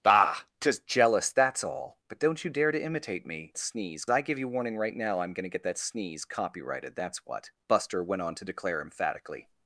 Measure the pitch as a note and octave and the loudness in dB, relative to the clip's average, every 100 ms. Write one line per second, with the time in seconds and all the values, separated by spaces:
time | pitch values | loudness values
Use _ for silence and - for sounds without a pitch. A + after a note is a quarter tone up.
0 | G#2 G2+ F#2+ - - _ D3 A#2 - B2 | 10 8 8 2 -10 _ 0 0 0 4
1 | A#2 G#2 - - C3 - F2+ - - _ | 6 6 2 4 2 2 -6 -6 -10 _
2 | _ - D3+ D#3+ E3+ C#3+ D3+ D3+ D#3 D#3 | _ -2 0 0 -4 0 0 0 -4 -6
3 | - F2+ - D#2+ D#2+ - - A#2 F#2+ D#2 | -6 -8 -6 -12 -10 -10 -8 -6 -6 -6
4 | - B2+ D3 C#3 C3 B2 A#2+ A2 G#2+ A#2+ | 0 0 2 -4 -2 -2 -2 -2 -4 -2
5 | A2 F#2 F2+ F2+ F#2 F2+ F2+ F2 - A2+ | -2 0 -2 -6 -6 -4 -4 -4 -6 -6
6 | F#2 D#2+ - - F2+ F2 C2+ C2+ - - | -6 -8 -8 -6 -6 -6 -8 -6 -8 -8
7 | F2+ - - - - _ - G#2+ - F#2+ | -8 -8 -10 -10 -10 _ 2 2 4 -2
8 | F2 F#2+ E2+ D#2+ F#2+ - F#2 E2 D2+ - | 0 0 -2 -6 -10 -4 -2 -2 -6 -4
9 | E2 D2+ - D2 - _ | -2 -2 -10 -12 -14 _